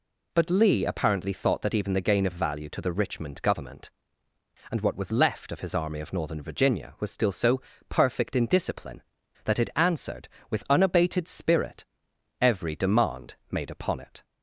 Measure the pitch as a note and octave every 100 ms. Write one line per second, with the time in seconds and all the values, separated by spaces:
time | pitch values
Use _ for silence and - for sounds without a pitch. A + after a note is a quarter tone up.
0 | _ _ _ - D#3+ F#3 G#3+ A2 E2+ -
1 | A#2 G2 F#2 F#2+ G#2+ F2 G#2 A2 G2 F#2+
2 | F#2 G2+ F#2+ F2 D#2+ D2 D2+ - F2+ F2
3 | G2+ - D2+ C#2+ G#2 G2+ C2 - - _
4 | _ _ _ _ _ _ - A2 G2+ -
5 | F#2 A2+ D3 - - E2 F2+ F2 D#2 D2+
6 | D#2 F#2 D#2 D#2+ D2 D2 C3+ G2 A1+ -
7 | G#2+ - G#2 - A#2+ C3 - - _ -
8 | C3 - A#2+ B2+ A#2 F#3 - - C2 A1+
9 | _ _ _ _ - G#2+ A#2 - F3 E3
10 | - B1+ - - - G#2 - C#3+ F#3 F3
11 | F3 F3+ E3 - - E3 B1+ - - _
12 | _ _ _ _ B2+ G2+ E2 D2+ F#2+ G#2+
13 | G2 B1+ B1 - _ E2+ C#2+ D#2 - D2
14 | C2 - _ _